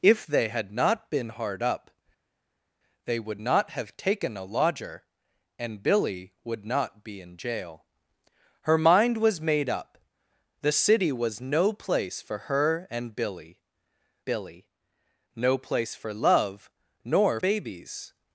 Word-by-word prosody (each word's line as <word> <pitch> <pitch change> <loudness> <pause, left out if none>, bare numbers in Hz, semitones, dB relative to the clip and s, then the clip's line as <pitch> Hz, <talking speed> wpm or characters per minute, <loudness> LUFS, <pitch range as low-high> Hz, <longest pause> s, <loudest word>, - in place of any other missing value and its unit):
If 215 +3 +7
they 145 -7 +2
had 110 -3 -4
not 220 - +1
been 135 -6 -2
hard - - -6
up, - - -2 1.1
they 120 -1 -1
would 110 -2 -7
not 120 +4 +2
have 125 -7 -7
taken 195 - -1
a 95 - -7
lodger, 145 - -1 0.5
and 110 -4 -7
Billy 95 - +1
would 115 -3 -6
not 120 -3 -2
be 100 -3 -11
in 90 0 -17
jail. 85 -6 -6 0.8
Her 160 0 +4
mind 205 +9 +6
was 220 -7 +3
made 150 -4 +1
up. - - -5 0.6
The 150 +1 +3
city 185 0 +5
was 120 -2 -3
no 160 +11 +2
place 180 - -2
for 105 - -6
her 155 - 0
and 120 -2 -6
Billy 90 -4 -6 0.6
Billy, - - -6 0.7
no 125 +3 +2
place 115 -3 -2
for 110 -1 -8
love 100 -2 +2 0.3
nor 110 - +3
babies. 185 - -3
120 Hz, 135 wpm, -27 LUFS, 105-160 Hz, 1.1 s, If